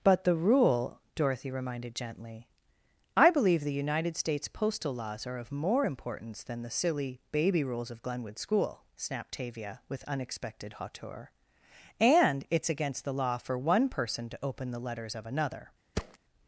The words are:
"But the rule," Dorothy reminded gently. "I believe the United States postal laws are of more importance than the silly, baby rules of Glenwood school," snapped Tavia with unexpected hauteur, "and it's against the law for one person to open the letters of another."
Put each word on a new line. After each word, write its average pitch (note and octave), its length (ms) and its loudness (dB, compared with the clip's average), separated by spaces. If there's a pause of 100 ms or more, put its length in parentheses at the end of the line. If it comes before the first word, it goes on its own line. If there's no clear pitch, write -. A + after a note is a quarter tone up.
"But F#3+ 200 6
the F3 120 4
rule," D#3+ 640 4 (140)
Dorothy C3+ 380 -2
reminded B2 420 -6
gently. A2+ 560 -10 (640)
"I C4+ 140 10
believe G3 340 4
the C#3+ 100 0
United D3+ 440 -2
States D3 300 -2
postal G#3+ 480 -2
laws A2 320 -6
are B2+ 100 -6
of A#2+ 140 -8
more F#3 340 0
importance A#2 580 -6
than A#2+ 200 -6
the A#2+ 80 -8
silly, C#3+ 500 -2 (120)
baby D#3+ 320 4
rules A#2+ 260 -2
of A#2 120 -10
Glenwood B2 360 -6
school," - 480 0 (100)
snapped - 380 -6
Tavia A2+ 560 -8
with - 160 -6
unexpected B2 760 -6
hauteur, G#2+ 520 -10 (680)
"and G3+ 500 6
it's D#3+ 200 2
against C#3+ 340 -2
the C#3 80 -2
law B2+ 240 0
for B2+ 220 -4
one F#3+ 320 4
person A#2 400 -4
to - 160 -6
open B2+ 260 -4
the A#2+ 80 -4
letters A#2+ 340 -6
of A2 120 -8
another." C#3 440 -2 (760)